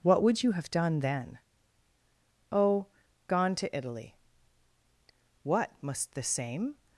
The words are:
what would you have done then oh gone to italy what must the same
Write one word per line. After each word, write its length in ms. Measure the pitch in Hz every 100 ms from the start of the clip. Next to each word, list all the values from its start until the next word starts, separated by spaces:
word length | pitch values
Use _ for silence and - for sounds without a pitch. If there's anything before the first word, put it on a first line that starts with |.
what 220 | 175 185
would 220 | 220 226
you 100 | 247
have 180 | 180 -
done 300 | 170 170 156
then 380 | 135 139 120 120 _ _ _ _ _ _ _ _ _ _ _
oh 360 | 202 202 202 196 _ _ _ -
gone 280 | 180 185 185
to 200 | 196 143
italy 380 | 127 113 117 - _ _ _ _ _ _ _ _ _ _ _ _
what 280 | 139 196 - _
must 340 | 139 135 -
the 80 | -
same 560 | 123 - 120 135 254 294 _